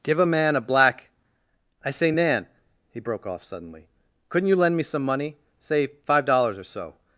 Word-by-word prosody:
Give 155 Hz, +3 st, 0 dB
a 180 Hz, -, +6 dB
man 155 Hz, -3 st, +2 dB
a 135 Hz, -, +1 dB
black 130 Hz, +2 st, +3 dB, 0.7 s
I 140 Hz, -, -3 dB
say, 160 Hz, +4 st, +1 dB
Nan," 165 Hz, 0 st, +1 dB, 0.5 s
he -, -, -11 dB
broke -, -, -7 dB
off -, -, -9 dB
suddenly, 80 Hz, -2 st, -15 dB, 0.4 s
"couldn't 180 Hz, +3 st, 0 dB
you 195 Hz, -, +4 dB
lend 170 Hz, -1 st, +3 dB
me 160 Hz, -, 0 dB
some 150 Hz, -1 st, -4 dB
money, 140 Hz, +3 st, -3 dB, 0.2 s
say 145 Hz, -3 st, -1 dB, 0.2 s
five 145 Hz, -1 st, +3 dB
dollars 120 Hz, -6 st, +2 dB
or 95 Hz, -, -13 dB
so?" 95 Hz, -, -12 dB
145 Hz, 190 wpm, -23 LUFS, 130-165 Hz, 0.7 s, a